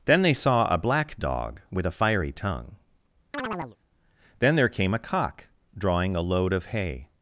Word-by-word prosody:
Then 150 +7 +7
they 170 -5 +6
saw 125 -3 +4
a 90 - +2
black 150 - 0
dog 65 -5 -4
with 95 -1 -3
a 90 - 0
fiery 95 -4 +1
tongue. 80 -5 -6 1.6
Then 140 +6 +5
there 125 -6 +5
came 95 0 0
a 115 - 0
cock - - -3 0.3
drawing 90 -1 0
a 85 - 0
load 90 +2 0
of 90 -2 -2
hay. 80 - -5
95 Hz, 165 wpm, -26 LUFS, 90-120 Hz, 1.6 s, Then